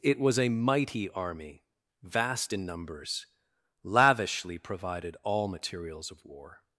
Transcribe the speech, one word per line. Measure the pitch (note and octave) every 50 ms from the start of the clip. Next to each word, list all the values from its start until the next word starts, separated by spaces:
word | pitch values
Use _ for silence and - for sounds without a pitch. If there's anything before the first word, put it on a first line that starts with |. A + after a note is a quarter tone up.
| -
It | C#3+ C#3+
was | B2 C3+ C3+ A#2 C3
a | B2+ A#2+
mighty | A#2 A2+ A#2 C3 C3+ D3 C#3+ - - A2+ G2+ F2+
army, | - F#2+ F#2 F2 E2 D#2+ D#2 D2+ D2 - _ _ _ _ _ _ _ _
vast | - F#2 - A2+ A#2 B2 C3 A#2+ - - A2
in | G2 F#2+
numbers, | F2 E2+ E2+ E2+ D#2+ D#2+ D2 D2 - - - - _ _ _ _ _ _ _ _ _ _ _ -
lavishly | E2+ G2+ A#2+ C3 C#3 C3 A2+ G2+ - - - - F2+ E2+
provided | E2+ - - G2+ F2 - F2+ F2+ F2 E2+ F2 E2 - _
all | G#2 G2+ G#2+ G#2 G2+
materials | F#2 D#2+ - - - F2 E2+ E2 D#2+ D#2 D#2 -
of | D#2 _ _
war. | - C#2+ C#2+ C#2 E2+ - - _ _ _